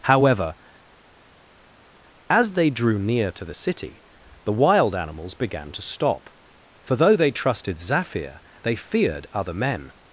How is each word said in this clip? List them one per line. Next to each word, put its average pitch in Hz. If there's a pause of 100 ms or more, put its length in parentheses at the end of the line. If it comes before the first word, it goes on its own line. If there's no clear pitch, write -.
However, 127 (1700)
as 214
they 170
drew 117
near 104
to -
the 80
City - (420)
the 104
wild 135
animals 82
began 82
to -
stop, - (520)
for 127
though 175
they 160
trusted 101
Zaphir 87 (220)
they 117
feared 101
other 90
men. 92 (180)